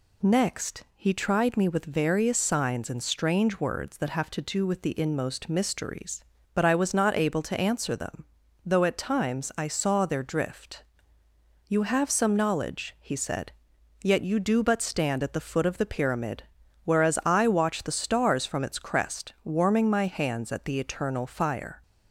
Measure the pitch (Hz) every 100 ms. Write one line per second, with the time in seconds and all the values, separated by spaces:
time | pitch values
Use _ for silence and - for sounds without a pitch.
0 | _ _ 196 247 220 - - - - _
1 | 196 190 - 202 240 233 190 165 - 151
2 | 151 190 226 240 - 156 131 123 113 123
3 | - - 160 180 220 190 139 - 69 -
4 | 147 165 156 - 147 196 190 185 156 -
5 | 156 147 127 - - 165 202 - - -
6 | - - - _ _ - 170 170 180 196
7 | 202 - 156 156 156 - 196 240 - 120
8 | - - - _ _ _ 175 185 175 -
9 | - 269 139 131 - - 151 - 202 196
10 | 185 139 131 156 - - - - _ _
11 | _ _ _ _ _ _ _ 202 208 254
12 | 285 - 220 208 214 175 78 - - -
13 | - 139 - 92 - - _ _ _ _
14 | 190 196 180 214 196 226 226 226 - -
15 | 151 135 139 165 - 165 165 180 208 -
16 | 139 123 117 107 - _ - _ - 160
17 | 160 156 - 185 233 180 160 - - -
18 | - 226 247 131 - 143 135 - - 135
19 | - - - - - 156 180 220 220 208
20 | 196 - 143 117 113 - - 135 131 -
21 | 139 131 127 - 160 127 - - _ _
22 | _